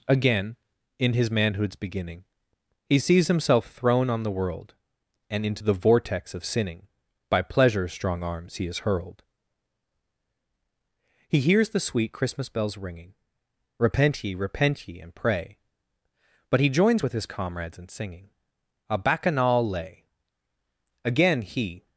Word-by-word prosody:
Again, 120 -5 +2 0.4
in 125 -2 +2
his 120 -1 +1
manhood's 105 -3 0
beginning, 90 -3 -9 0.6
He 140 - +4
sees 180 +5 +5
himself 150 -10 +3
thrown 125 +1 +2
on 115 -1 -2
the 105 - -3
world, 95 -3 -5 0.6
And 105 0 -3
into 105 0 -4
the 105 -1 +2
vortex 100 -2 +2
of 90 -1 -9
sinning 95 -5 -4 0.4
By - - +3
Pleasure's 105 -10 +2
strong 85 -3 -4
arms 85 +1 -8
he 95 - -4
is 85 - -5
hurled. 95 -4 -4 2.0
He 155 - +3
hears 205 - +4
the 200 -3 -1
sweet 115 -8 -1
Christmas 130 0 -4
bells 105 -2 -3
ringing, 90 -1 -13 0.6
"Repent 135 +4 +2
ye, 100 -3 -4
repent 120 +9 -1
ye, 85 0 -14
and 85 +1 -19
pray"; - - -3 0.9
But 130 - +4
he 140 0 +5
joins 210 - +4
with 125 - -1
his 110 -3 -4
comrades 85 -3 -8
in 90 +1 -17
singing 100 -1 -11 0.6
A 105 - -1
bacchanal 125 - +2
lay. 85 -5 -8 1.0
Again 155 +2 +3
he 95 -3 -6
110 Hz, 140 wpm, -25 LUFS, 95-130 Hz, 2.0 s, sees